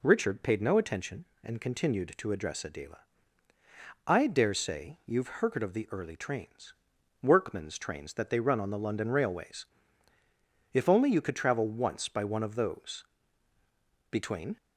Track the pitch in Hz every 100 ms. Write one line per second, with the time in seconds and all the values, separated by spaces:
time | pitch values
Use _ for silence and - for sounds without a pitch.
0 | 127 220 104 98 - 104 110 208 220 98
1 | - 101 - _ - 113 123 123 127 104
2 | 85 - 107 98 98 78 76 71 71 80
3 | _ _ _ _ _ _ _ - - -
4 | - 185 285 139 107 98 - 76 80 156
5 | - 117 127 - 226 120 104 104 107 95
6 | 82 82 - 139 - _ - - _ _
7 | _ _ - 185 - 95 78 - - 76
8 | 73 - 107 117 120 120 98 104 107 104
9 | 110 135 117 87 - - - _ _ _
10 | _ _ _ _ _ _ _ 131 175 202
11 | 277 180 - - 131 113 110 110 117 -
12 | - 104 104 110 110 110 107 - - -
13 | - _ _ _ _ _ _ _ _ _
14 | _ 113 - 92 92 220 _